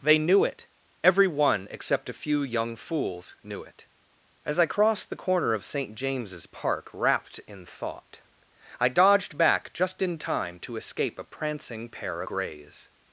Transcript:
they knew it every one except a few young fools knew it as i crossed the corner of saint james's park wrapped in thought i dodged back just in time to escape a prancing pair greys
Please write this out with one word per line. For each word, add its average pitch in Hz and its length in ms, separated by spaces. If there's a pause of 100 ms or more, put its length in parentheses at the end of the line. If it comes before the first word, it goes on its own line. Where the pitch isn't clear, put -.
they 156 140
knew 170 260
it - 240 (360)
every 185 240
one 139 420
except - 400
a 120 40
few 147 280
young 117 340
fools 104 680
knew 104 180
it 82 240 (580)
as 151 140
i 170 80
crossed 208 460
the 160 100
corner 165 320
of 101 120
saint 127 280
james's 113 540
park 92 440
wrapped 120 460 (100)
in 95 200
thought - 540 (580)
i 127 100
dodged 185 480
back 139 360
just - 280
in 180 160
time 101 440
to 120 140
escape 123 440
a 92 40
prancing 147 640
pair 90 360
greys 82 680 (220)